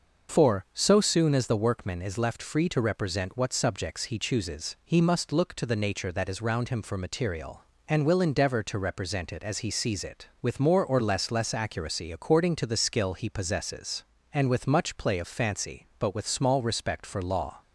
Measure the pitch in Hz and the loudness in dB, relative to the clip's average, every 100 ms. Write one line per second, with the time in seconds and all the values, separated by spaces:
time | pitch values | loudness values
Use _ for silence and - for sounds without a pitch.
0 | _ _ - - 143 98 - - - 208 | _ _ 0 6 6 4 -4 -2 4 6
1 | - 170 160 139 120 110 113 117 104 87 | 6 4 4 4 2 2 2 0 -4 -4
2 | 98 95 117 - - 151 175 147 110 - | -4 0 -2 -2 -4 0 2 2 0 0
3 | 101 95 92 - 127 - 131 98 85 - | -2 -2 -4 -2 -2 2 0 0 -8 -6
4 | - 110 - 123 87 73 - - _ 165 | -6 -4 0 0 -2 -8 -10 -12 _ 4
5 | 170 175 - 147 175 - 120 110 104 98 | 4 2 0 0 0 -4 -2 0 0 -2
6 | 98 90 92 92 113 117 120 120 - 95 | -4 -2 -4 -2 -2 -2 -2 -4 -4 -6
7 | 90 - 117 80 - - _ _ - 151 | -6 -4 -4 -4 -10 -14 _ _ 0 2
8 | 143 185 175 139 139 120 - 107 95 - | 4 4 2 4 2 2 -2 -4 -4 -4
9 | 92 98 87 80 104 101 104 - 123 95 | -4 -4 -6 -8 -6 -6 -4 -2 -2 -4
10 | - - - _ 123 - 143 185 - 131 | -6 -12 -20 _ -4 2 4 4 4 2
11 | 107 95 - 113 110 113 107 - 80 - | 2 0 0 -2 -2 -2 -4 -4 -6 -6
12 | 85 82 - 160 175 160 113 113 - 120 | -6 -10 2 4 4 0 -2 0 0 2
13 | 95 87 110 - 85 92 - - - - | 0 -2 -6 -4 -2 -2 -4 -10 -8 -10
14 | _ _ _ 147 135 123 - 151 - - | _ _ _ 0 2 2 2 2 0 -4
15 | 131 92 85 - 113 101 90 65 _ _ | -2 -2 -4 -2 -2 -2 -6 -10 _ _
16 | 110 104 - - 127 135 117 107 - 82 | -2 -2 -4 0 2 2 0 -2 -4 -6
17 | - 104 90 92 76 - _ | -6 -4 -2 -2 -2 -10 _